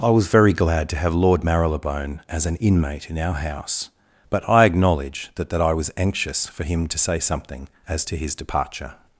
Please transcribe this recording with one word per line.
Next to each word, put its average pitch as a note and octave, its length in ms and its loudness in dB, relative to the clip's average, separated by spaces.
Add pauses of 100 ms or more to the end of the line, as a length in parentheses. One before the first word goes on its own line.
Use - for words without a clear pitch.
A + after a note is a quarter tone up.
I A#2 60 2
was A2+ 160 4
very G#2+ 260 6
glad E2 380 0
to - 60 -4
have E2 180 0
Lord F2 300 4
Marylebone D2+ 840 -2
as D#2+ 200 -4
an E2+ 80 -2
inmate E2 560 0
in D#2+ 80 -6
our E2+ 160 -2
house, D2 560 -8 (400)
but - 180 -2
I A2+ 160 8
acknowledge E2+ 720 2
that - 160 -6
that F2 100 -2
I D#2+ 140 2
was D#2+ 240 -4
anxious F#2+ 480 -4
for - 180 -10
him E2 240 -2
to - 100 -6
say E2+ 220 -2
something C#2+ 480 -6 (220)
as D#2+ 160 -4
to E2+ 120 -6
his D2+ 180 -6
departure. - 600 -6 (240)